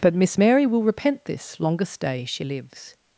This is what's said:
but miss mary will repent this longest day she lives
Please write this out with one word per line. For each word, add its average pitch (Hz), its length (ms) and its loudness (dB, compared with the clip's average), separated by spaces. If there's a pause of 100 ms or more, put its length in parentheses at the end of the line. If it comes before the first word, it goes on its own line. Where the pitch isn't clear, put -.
but 170 140 4
miss 185 240 2
mary 247 280 4
will 233 180 0
repent 269 420 -2
this - 340 -12
longest 170 400 -2
day 131 260 -6
she - 200 -10
lives 131 500 -12 (220)